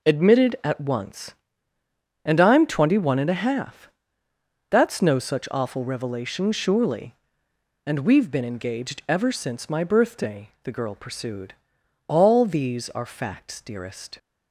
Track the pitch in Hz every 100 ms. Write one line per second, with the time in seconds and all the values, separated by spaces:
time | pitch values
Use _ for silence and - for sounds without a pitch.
0 | 156 151 185 247 254 - 147 - 139 123
1 | 98 - - _ _ _ _ _ _ _
2 | _ _ - 156 185 277 311 - 151 208
3 | 156 131 147 180 226 269 - - - _
4 | _ _ _ _ _ _ _ 214 320 -
5 | 175 131 - 135 - 135 127 131 123 127
6 | 123 120 123 - 196 214 - 208 220 110
7 | 117 _ _ _ _ _ _ _ - 147
8 | 147 285 196 135 120 120 123 117 127 -
9 | - 170 254 - 139 120 - 156 175 214
10 | 233 - 117 104 104 _ - 120 113 98
11 | - - 120 101 95 - _ _ _ _
12 | - 151 202 240 233 160 131 120 - 120
13 | 120 - 113 92 - - - 101 92 -
14 | - - _ _ _